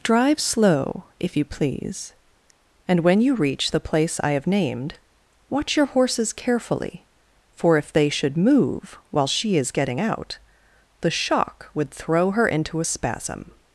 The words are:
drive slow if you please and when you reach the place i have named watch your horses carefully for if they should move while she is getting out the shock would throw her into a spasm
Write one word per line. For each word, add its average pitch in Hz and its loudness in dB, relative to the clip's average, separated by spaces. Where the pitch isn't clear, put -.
drive 254 2
slow 180 2
if - -4
you 147 0
please - -6
and 175 4
when 180 4
you 262 2
reach 143 -2
the 156 0
place 160 -2
i 147 0
have 143 -2
named 151 -2
watch 285 -2
your 302 6
horses 254 0
carefully - -4
for 165 4
if - -2
they 147 4
should 143 -2
move 202 2
while 139 2
she 202 0
is 127 0
getting 135 -2
out - -4
the 165 0
shock - -4
would 147 -4
throw 170 0
her 214 2
into 156 -2
a 165 -2
spasm - -8